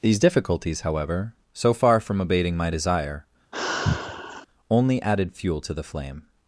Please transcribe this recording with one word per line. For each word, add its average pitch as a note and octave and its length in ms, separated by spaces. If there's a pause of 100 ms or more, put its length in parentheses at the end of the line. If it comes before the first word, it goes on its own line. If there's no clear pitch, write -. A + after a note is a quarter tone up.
These A2 160
difficulties, F#2 640
however, E2 540 (180)
so A#2+ 200
far A#2 260
from G2+ 200
abating F2 380
my E2+ 120
desire, D#2+ 560 (1400)
only B2+ 320
added G2 320
fuel D#2+ 280
to - 120
the D#2 100
flame. C#2 400 (240)